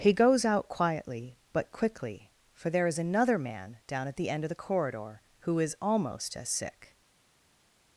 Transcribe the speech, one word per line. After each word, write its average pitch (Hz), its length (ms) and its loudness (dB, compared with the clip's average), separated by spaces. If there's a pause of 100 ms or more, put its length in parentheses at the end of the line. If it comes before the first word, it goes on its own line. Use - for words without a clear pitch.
He 208 120 8
goes 240 320 6
out 214 220 2
quietly, 135 680 -4 (160)
but - 180 -2
quickly, 120 600 -4 (240)
for - 160 -4
there 175 160 2
is 156 100 0
another 202 400 2
man 113 480 -8
down 135 220 -4
at 139 80 -8
the 170 160 -2
end 151 120 -2
of 156 60 -4
the 170 60 -4
corridor 117 680 -4 (200)
who 165 180 0
is 156 200 0
almost 196 560 -2
as - 140 -8
sick. - 460 -6 (1000)